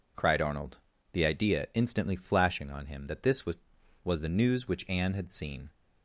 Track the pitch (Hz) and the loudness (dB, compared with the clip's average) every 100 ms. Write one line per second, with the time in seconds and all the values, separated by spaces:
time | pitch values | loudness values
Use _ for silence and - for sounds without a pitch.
0 | _ - 85 78 78 71 69 - _ _ | _ 0 2 4 2 -2 -8 -14 _ _
1 | _ 90 78 78 107 78 - 113 120 - | _ 0 2 2 2 2 0 -2 0 0
2 | 95 92 - 98 90 - 71 69 73 69 | -2 -4 2 4 4 0 -8 -10 -10 -10
3 | 71 80 127 135 - 82 _ _ _ _ | -8 -2 0 0 -2 -8 _ _ _ _
4 | 90 82 80 90 123 127 123 87 - 90 | -2 0 0 2 2 2 -2 -4 -2 0
5 | 92 98 87 - 76 67 69 _ _ _ | 0 -2 -6 -8 -8 -10 -14 _ _ _